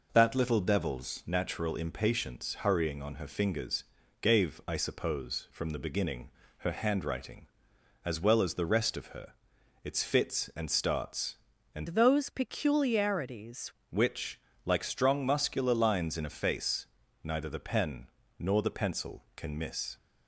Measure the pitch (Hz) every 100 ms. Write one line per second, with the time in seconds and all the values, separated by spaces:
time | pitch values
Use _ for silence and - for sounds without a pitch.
0 | _ 117 117 131 120 113 92 101 78 65
1 | 65 - - 90 90 - 82 67 82 -
2 | 110 117 - 62 - - 104 92 80 71
3 | 71 69 69 - 101 73 64 - - _
4 | _ _ 110 113 85 - - 82 - -
5 | 82 73 62 - - - 82 76 73 78
6 | 87 62 62 _ _ _ 90 82 110 101
7 | 73 64 - 52 - _ _ _ _ _
8 | 87 80 98 113 92 - 85 110 110 -
9 | - 57 52 _ _ _ _ _ - -
10 | - 127 127 - - - 78 - 85 71
11 | - - - - _ _ _ 156 160 180
12 | 240 285 277 - 254 - 294 294 277 220
13 | 202 190 131 117 110 123 - _ _ 98
14 | 123 - - - _ _ - 87 - -
15 | 131 143 131 143 - 139 127 117 113 98
16 | 82 80 76 - 95 67 - - - _
17 | _ _ 80 80 76 73 - 113 85 62
18 | 62 _ _ _ 87 104 104 - 98 -
19 | 62 53 _ - 76 76 80 - - -
20 | _ _